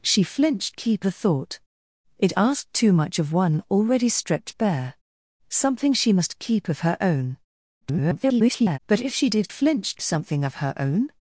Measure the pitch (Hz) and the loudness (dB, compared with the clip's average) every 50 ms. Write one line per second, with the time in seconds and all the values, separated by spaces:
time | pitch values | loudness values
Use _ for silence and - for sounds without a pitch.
0 | - - - 214 175 - - - 285 320 269 190 - - _ - - 233 220 190 | -2 0 2 2 0 0 0 0 0 0 0 -2 -6 -10 _ -6 -2 -2 -2 0
1 | - 196 175 - - 202 156 135 139 _ - - _ _ _ _ _ _ _ _ | -2 -4 -4 0 0 0 0 0 -2 _ -14 -18 _ _ _ _ _ _ _ _
2 | _ _ _ - 202 180 - 190 202 247 285 - - _ - - 233 214 185 165 | _ _ _ -2 -2 0 2 2 2 2 0 -2 -6 _ -2 2 4 4 4 4
3 | 151 - - - 160 147 156 180 185 170 151 156 - _ 196 196 214 226 254 247 | 2 0 -2 -4 -2 0 0 0 2 2 0 -2 -2 _ 0 0 2 2 0 0
4 | 247 233 - - - - 220 - _ - - - 226 208 165 131 127 127 - _ | 0 0 -2 -4 -2 -4 -4 -4 _ -12 -6 -2 -2 -2 0 -2 -4 -8 -10 _
5 | _ _ _ _ _ _ _ _ _ _ - - - 269 262 - - 285 262 - | _ _ _ _ _ _ _ _ _ _ -4 -2 0 -2 -2 0 0 0 0 2
6 | - 226 202 180 170 - - _ - - 226 208 - - 156 - - 165 175 - | 2 4 4 4 2 -2 -6 _ -2 -2 -2 0 0 -2 -4 0 0 -2 0 0
7 | 196 185 160 135 127 127 131 _ _ _ _ _ _ _ _ _ _ - 135 180 | 0 0 0 0 -2 -4 -8 _ _ _ _ _ _ _ _ _ _ -4 -2 0
8 | 135 165 147 170 - 269 254 233 220 247 - - 240 190 147 131 _ - 208 226 | 0 0 -2 0 0 2 4 4 2 2 2 2 0 0 0 -2 _ 0 0 0
9 | 262 269 - - 294 247 208 214 196 - - - 277 311 320 208 185 - - - | 0 -4 -2 0 0 2 2 0 -2 -2 -4 0 0 2 2 0 -2 -6 -10 -8
10 | - - 175 151 165 - 151 143 143 139 - - 147 135 - - 139 139 143 196 | -4 -2 -2 -2 -2 -2 -2 -2 -2 -2 -4 -4 -6 -4 -4 -2 -2 0 0 0
11 | 262 302 _ _ _ _ | -2 -2 _ _ _ _